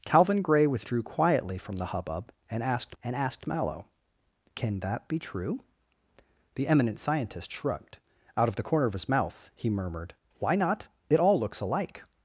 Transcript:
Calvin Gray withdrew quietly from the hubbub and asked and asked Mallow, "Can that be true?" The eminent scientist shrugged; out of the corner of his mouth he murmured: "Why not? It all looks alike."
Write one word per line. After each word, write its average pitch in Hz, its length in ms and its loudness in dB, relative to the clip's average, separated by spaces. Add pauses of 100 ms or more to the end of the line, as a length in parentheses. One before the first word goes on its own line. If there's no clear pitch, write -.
Calvin 190 360 4
Gray 151 260 4
withdrew 120 360 0
quietly 131 540 0
from 98 200 -8
the 90 100 -2
hubbub 87 440 -6 (180)
and 113 140 -4
asked 123 400 -4
and 123 120 -6
asked 131 320 -4
Mallow, 85 400 -4 (680)
"Can 104 260 -2
that 104 260 -4
be 156 100 -4
true?" 120 460 -6 (920)
The 135 120 -4
eminent 123 320 4
scientist 135 540 -4
shrugged; - 460 -6 (380)
out 117 120 4
of 98 80 -4
the 110 100 -6
corner 151 200 2
of 101 60 0
his 95 140 -6
mouth 131 480 -2
he - 140 -2
murmured: 87 440 -4 (260)
"Why 131 180 2
not? 196 320 0 (200)
It 156 120 6
all 185 180 6
looks 107 220 -4
alike." 127 420 -4 (220)